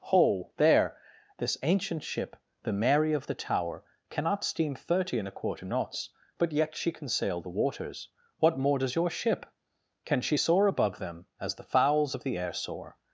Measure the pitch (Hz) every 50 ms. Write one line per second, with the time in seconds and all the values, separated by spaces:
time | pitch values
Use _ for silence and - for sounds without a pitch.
0 | - - - 185 160 120 101 92 87 - _ - 147 160 151 117 95 82 - -
1 | - - - - _ _ _ - 123 117 - - - 147 190 190 - - 170 156
2 | - - - 120 98 - - - _ _ _ _ - 113 101 98 110 123 139 151
3 | 156 156 151 143 - - 135 - - - 117 90 87 85 80 80 _ _ _ _
4 | _ _ - - 151 165 196 - - - - - 165 151 135 - - - 170 190
5 | 180 180 - 113 95 98 - - - 104 92 - 95 92 117 127 110 - - -
6 | - - _ _ _ _ _ _ 175 160 151 147 156 - - - - 170 160 -
7 | 151 127 - - 117 101 90 87 - 90 87 98 120 139 - - 87 76 69 -
8 | - - _ _ _ _ _ _ - 165 151 135 131 139 143 131 131 127 - 165
9 | 175 - - - - 226 185 - - - _ _ _ _ _ _ _ _ _ _
10 | _ - 151 127 113 - 135 131 - - 170 190 202 202 175 - 117 101 - -
11 | 101 87 82 85 92 _ _ _ 98 98 - - - _ - 127 131 143 151 151
12 | 151 135 135 127 - 135 113 90 90 87 85 - - - 82 90 82 80 - _
13 | _ _